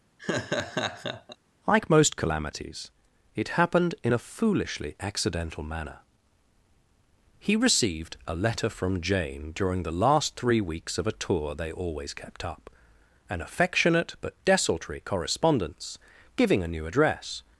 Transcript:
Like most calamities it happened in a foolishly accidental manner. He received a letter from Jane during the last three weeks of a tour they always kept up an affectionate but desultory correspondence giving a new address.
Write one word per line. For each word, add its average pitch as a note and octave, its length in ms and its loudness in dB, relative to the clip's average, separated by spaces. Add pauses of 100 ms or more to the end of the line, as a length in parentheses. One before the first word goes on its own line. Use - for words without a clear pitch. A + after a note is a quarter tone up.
(1600)
Like G#3+ 240 2
most D#3 280 6
calamities - 760 -4 (440)
it A2 140 -2
happened F3 540 4
in - 100 4
a A#2 80 4
foolishly A#2 800 -2
accidental E2+ 640 -4
manner. D#2 340 -6 (1400)
He - 180 2
received G#2 640 2 (100)
a E2+ 80 -4
letter G#2+ 340 0
from F#2+ 300 -2
Jane D#2+ 560 -2
during F#2 280 0
the D#2+ 100 -4
last C3 420 2
three A#2+ 240 2
weeks E2 400 -4
of - 80 -2
a G#2+ 60 -2
tour D2+ 420 -2
they D#2+ 160 -6
always D#2+ 420 -6
kept - 300 -12
up - 280 -10 (580)
an E2+ 140 -4
affectionate - 800 0
but - 120 -8 (100)
desultory F2 640 2
correspondence F#2+ 920 0 (360)
giving F#3+ 280 4
a E2 40 -2
new D#2+ 200 -4
address. A#2 560 0 (180)